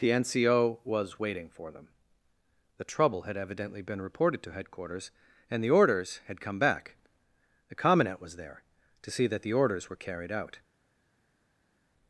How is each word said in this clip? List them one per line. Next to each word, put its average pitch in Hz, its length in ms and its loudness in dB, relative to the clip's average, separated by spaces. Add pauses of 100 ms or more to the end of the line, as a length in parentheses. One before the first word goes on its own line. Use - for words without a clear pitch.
The 117 100 4
N 123 120 2
C 120 260 2
O 120 340 4
was 104 360 -2
waiting 95 280 -4
for 80 220 -14
them. 76 200 -18 (880)
The - 40 -8
trouble 120 400 2
had 101 140 -6
evidently 98 460 -6
been 98 180 -6
reported 147 400 0
to - 100 -12
Headquarters, 90 600 -10 (400)
and 117 120 -2
the 113 60 2
orders 135 560 4
had 98 160 -12
come 101 160 -6
back. 101 380 0 (760)
The - 60 -14
Commandant 147 440 4
was 85 160 -14
there, 80 280 -14 (400)
to - 80 -10
see 127 160 2
that 104 160 -2
the 107 100 -2
orders 117 380 0
were - 160 -12
carried 87 240 -8
out. 104 260 -6 (1500)